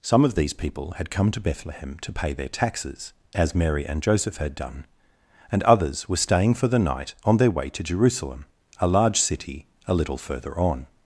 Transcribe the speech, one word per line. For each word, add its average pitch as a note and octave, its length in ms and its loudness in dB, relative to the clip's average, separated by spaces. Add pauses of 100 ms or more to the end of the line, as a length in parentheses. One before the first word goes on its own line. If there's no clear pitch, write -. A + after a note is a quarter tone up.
Some C3 240 4
of A#2+ 100 0
these D2 180 0
people F2+ 440 -8
had E2+ 140 -6
come G2+ 200 2
to - 80 -8
Bethlehem D#2 600 -6
to - 100 -10
pay D#2+ 220 -4
their C2+ 140 -6
taxes, - 640 -6 (220)
as E2 180 2
Mary D#2 320 0
and D2+ 160 -4
Joseph G#2+ 360 0
had D2 180 -6
done, C2+ 300 -10 (680)
and G2+ 120 0
others F#2+ 460 4
were F#2 80 0
staying G#2 380 4
for C3 120 0
the A#2+ 120 2
night C#2 340 -2 (100)
on A2 140 6
their A#2+ 140 6
way C#2 180 -4
to - 140 -10
Jerusalem, D#2+ 600 0 (340)
a F2+ 80 2
large G2+ 320 4
city - 480 -4 (200)
a F#2+ 60 0
little D2+ 240 0
further C2+ 400 -8
on. D2+ 300 -2 (180)